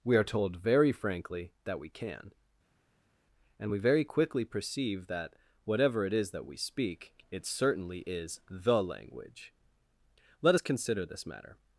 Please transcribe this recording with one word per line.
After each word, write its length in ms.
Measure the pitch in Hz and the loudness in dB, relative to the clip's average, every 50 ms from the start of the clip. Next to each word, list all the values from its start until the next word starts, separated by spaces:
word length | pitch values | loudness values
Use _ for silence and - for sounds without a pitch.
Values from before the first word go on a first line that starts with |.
| _ | _
We 120 | 120 120 | 6 6
are 80 | 110 104 | 6 6
told 340 | - - 107 101 95 87 | 4 2 0 0 0 -2
very 340 | 87 87 113 120 143 151 143 | -2 0 4 6 6 6 6
frankly 600 | 120 - - 104 92 90 - - 92 87 87 82 _ _ _ | 4 2 -2 -2 -2 -2 -4 -6 -8 -8 -8 -10 _ _ _
that 140 | - 92 73 | -6 -6 -4
we 100 | 73 80 | -6 -10
can. 420 | _ - 117 104 78 - - 95 _ _ _ _ _ _ _ _ _ _ _ _ _ _ _ _ _ _ _ _ _ _ _ _ _ - | _ -8 -8 -8 -8 -10 -14 -16 _ _ _ _ _ _ _ _ _ _ _ _ _ _ _ _ _ _ _ _ _ _ _ _ _ -6
And 140 | 101 107 | -4 -2
we 80 | 104 101 | -2 2
very 240 | 101 120 143 156 143 | 4 4 4 4 2
quickly 400 | - - 151 160 160 - 131 110 | 0 2 0 0 2 0 -4 -2
perceive 640 | - - 104 - - - 139 135 113 98 92 90 | -2 -4 -4 -4 -4 -4 -4 -2 -2 -4 -4 -6
that, 260 | - 90 87 82 78 _ _ _ _ _ _ _ | -6 -6 -6 -6 -8 _ _ _ _ _ _ _
whatever 400 | 110 107 110 139 139 117 113 98 | -2 2 4 4 2 2 0 0
it 80 | 95 104 | 2 2
is 180 | 113 104 98 | 0 0 -2
that 140 | - 82 62 | -6 -10 -10
we 120 | 65 71 | -10 -8
speak, 580 | - - - _ - 127 95 82 _ - - _ _ _ _ | -8 -8 -6 _ -2 -2 -2 -4 _ -14 -20 _ _ _ _
it 140 | 101 92 - | -12 -10 -8
certainly 540 | - - - 131 139 - 87 92 87 90 90 | -8 -4 0 2 2 2 0 -4 -8 -8 -8
is 400 | - - 92 87 82 82 - - _ _ | -6 -6 -6 -6 -6 -8 -10 -14 _ _
"the 340 | 95 92 90 117 117 107 95 | -14 0 2 4 4 4 2
language." 680 | 87 67 50 52 - - 62 - - - - - - _ _ _ _ _ _ _ _ _ _ _ _ _ _ _ _ _ _ | 0 -4 -10 -12 -14 -14 -14 -14 -14 -16 -20 -20 -20 _ _ _ _ _ _ _ _ _ _ _ _ _ _ _ _ _ _
Let 140 | - 165 | 4 4
us 80 | 185 175 | 4 4
consider 440 | - - 139 120 - - 113 98 90 | 2 0 -2 0 0 -2 -2 -2 -2
this 180 | 82 - - - | -6 -8 -12 -12
matter. 320 | 85 67 52 50 - - _ _ _ _ | -12 -12 -12 -16 -18 -20 _ _ _ _